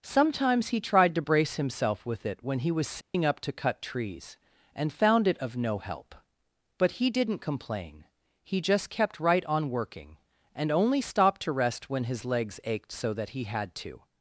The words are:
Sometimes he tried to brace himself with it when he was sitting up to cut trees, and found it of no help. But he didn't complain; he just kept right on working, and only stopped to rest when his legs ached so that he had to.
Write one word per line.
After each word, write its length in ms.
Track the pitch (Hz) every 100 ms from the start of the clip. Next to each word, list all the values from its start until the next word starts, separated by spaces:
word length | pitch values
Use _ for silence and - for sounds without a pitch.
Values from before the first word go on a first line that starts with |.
Sometimes 640 | - 277 311 - 269 247 220
he 100 | 226
tried 340 | - 196 180
to 80 | 160
brace 360 | 147 156 156 -
himself 500 | 139 - 113 104 120
with 200 | 113 110
it 160 | 95
when 180 | 123 131
he 120 | 151
was 160 | 160 147
sitting 380 | - - 180 151
up 140 | -
to 100 | -
cut 300 | - 135 -
trees, 560 | - 127 110 82 - - _ _ _
and 180 | - 151
found 340 | - 214 226 190
it 120 | 165
of 180 | 127 123
no 220 | 117 104
help. 360 | 95 71 - - _ _ _ _ _ _
But 160 | 180
he 160 | - 254
didn't 300 | 233 240 151
complain; 680 | - 139 - 107 82 76 - _ _ _
he 180 | - 190
just 300 | 170 202 -
kept 280 | - 214 -
right 260 | 165 180 165
on 240 | 156 147
working, 480 | 120 107 - 73 80 _ _ _
and 160 | - 151
only 300 | 156 226 277
stopped 400 | - - 190 190
to 80 | -
rest 380 | 135 123 - -
when 160 | 135
his 200 | 120 123
legs 360 | 123 123 110 -
ached 280 | 113 107 _
so 240 | - 113
that 160 | 107 107
he 140 | 131
had 300 | 107 110 101 -
to. 260 | 92 64 _ _